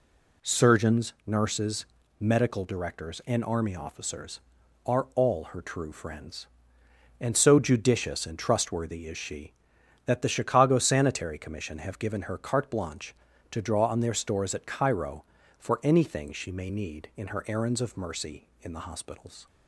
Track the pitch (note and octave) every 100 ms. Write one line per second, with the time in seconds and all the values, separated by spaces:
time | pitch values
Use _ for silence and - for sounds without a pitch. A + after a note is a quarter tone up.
0 | _ _ _ _ - - B2 A2+ A2+ A#2
1 | A2+ _ - G#2+ G#2+ - G#2+ G#2+ - _
2 | _ _ G#2+ A#2 A#2+ G#2 F#2 F#2 E2+ -
3 | D#2+ - - A#2+ G#2+ A#2 A2 F2 D2 -
4 | - D2+ - - _ _ _ _ - B2
5 | C3 - B2+ E2+ E2 F2+ - F#2 D#2 D2+
6 | E2 D2 C#2+ - - _ _ _ _ _
7 | _ _ A#2+ A2 D3 C#3+ C3 B2 A2+ A#2
8 | - C#2+ D#2+ D#2+ - A2 - F2 D#2+ E2
9 | E2 E2+ - D2 D2+ _ _ _ _ _
10 | - B2 - - A2 B2+ C3 B2+ - C3+
11 | C3+ - E2+ D2+ - D2+ - D#2 F#2+ -
12 | A2 G#2 F#2 F#2 - C3+ C3+ A2+ E2+ D2+
13 | - - _ _ _ A#2 G#2 G#2 A2+ A2+
14 | A#2 G#2+ - G2+ G2 F#2+ - - C#3 G2+
15 | D2 D#2 _ _ _ _ - A#2 C#3+ E3+
16 | D#3 E2 D2 - - F#2 F#2 G2+ F#2+ D2+
17 | - - G2 G#2 - A2 A#2 A#2+ B2 -
18 | F2+ D#2+ D#2 C#2+ _ _ F2 E2 F2 -
19 | - - - - - _